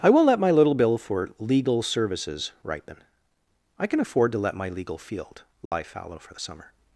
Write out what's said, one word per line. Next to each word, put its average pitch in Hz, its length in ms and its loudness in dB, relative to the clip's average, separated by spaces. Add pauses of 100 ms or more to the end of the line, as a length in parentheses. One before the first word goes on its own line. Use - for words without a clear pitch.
I 190 60 6
will 302 140 6
let 262 160 4
my 190 100 2
little 151 240 6
bill 117 240 2
for 92 400 -4
"legal 123 460 0
services" 90 680 -6 (100)
ripen. - 320 -10 (800)
I 196 80 -4
can 311 140 -2
afford 117 320 2
to 110 60 -4
let 101 180 -4
my 95 140 -8
'legal 90 260 -10
field' - 480 -14 (180)
lie 82 220 -6
fallow 85 340 -16
for - 140 -20
the - 80 -20
summer." - 360 -18 (220)